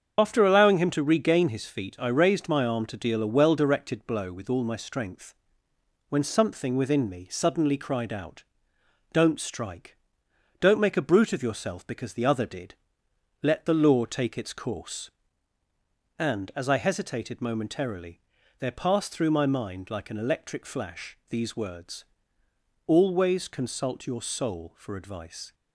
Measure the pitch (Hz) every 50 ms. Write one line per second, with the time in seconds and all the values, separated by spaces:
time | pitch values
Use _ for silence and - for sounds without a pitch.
0 | _ _ _ - 214 - - 247 208 190 190 202 208 208 196 165 175 180 - 165
1 | 143 143 160 156 131 160 165 175 175 147 110 107 - - - - 95 95 - -
2 | 127 123 123 139 175 190 202 190 - - 156 143 127 117 117 113 110 - - 107
3 | - 120 113 110 110 107 113 139 147 160 160 151 147 139 143 - - - 123 107
4 | _ - 117 107 95 90 90 95 98 - 127 131 123 113 113 104 - - - 135
5 | 113 92 87 _ - - _ _ _ _ _ _ _ _ _ _ _ _ _ _
6 | _ _ 143 147 143 - - - 220 214 - - - 131 123 131 135 123 147 143
7 | 127 101 90 90 92 - - - - 170 170 170 156 143 143 139 - - 139 123
8 | 117 110 113 101 90 78 - - _ _ _ _ _ _ _ _ _ _ _ _
9 | _ _ - 165 165 160 151 - - - - - 117 98 87 85 _ - _ _
10 | _ _ _ _ _ _ _ _ _ _ _ _ - 185 214 220 208 196 - 185
11 | 139 - 165 214 226 - 202 143 127 117 104 - - 107 87 90 - - 117 -
12 | 127 110 - 117 117 131 147 127 113 92 - 92 90 98 - _ _ _ _ _
13 | _ _ _ _ _ _ _ _ - 147 156 151 _ - 165 160 151 151 135 123
14 | 117 - - - 127 113 - 123 110 - - - - 123 104 78 - - - -
15 | - - _ _ _ _ _ _ _ _ _ _ _ _ _ _ _ _ _ _
16 | _ _ _ - 165 151 117 101 95 - _ 143 131 135 139 123 - 190 185 -
17 | 190 - - 120 110 - 120 - 120 120 113 110 107 101 - - 139 123 101 90
18 | 85 85 87 _ _ _ _ _ _ _ _ _ 139 123 123 - - 175 196 202
19 | - - - - 165 160 156 147 147 139 135 131 117 95 92 92 92 - 113 101
20 | - - 110 107 110 127 156 - _ - - 139 _ - - 135 104 85 85 -
21 | - - - _ _ _ - 117 117 107 - 120 110 95 87 85 85 - - -
22 | - _ _ _ _ _ _ _ _ _ _ _ _ _ _ _ _ - 156 170
23 | 196 196 175 180 185 185 185 185 - - - - 127 110 - - 139 127 127 -
24 | - - 123 117 - - - - 139 117 92 85 82 82 _ _ - - 101 95
25 | 85 98 101 87 80 82 - - - - _ _ _ _